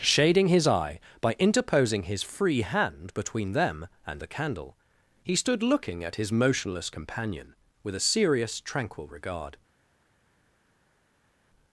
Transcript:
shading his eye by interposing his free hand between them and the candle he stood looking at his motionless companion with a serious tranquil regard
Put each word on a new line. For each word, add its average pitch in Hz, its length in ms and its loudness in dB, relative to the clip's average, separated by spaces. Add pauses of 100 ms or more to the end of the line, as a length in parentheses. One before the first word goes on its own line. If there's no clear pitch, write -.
shading 175 440 6
his 165 200 6
eye 80 320 2 (220)
by 113 160 2
interposing 147 640 2
his 95 200 -4
free 156 380 0
hand 95 520 -2
between 104 380 -4
them 98 360 -2 (180)
and 71 180 -10
the - 80 -12
candle 92 480 -8 (460)
he 185 120 -2
stood 240 260 0
looking 220 440 0
at 85 100 -6
his 104 160 -2
motionless 113 580 0
companion 87 640 -8 (280)
with 98 140 -6
a - 40 -6
serious 143 600 2
tranquil 104 480 -8
regard 82 500 -10 (2250)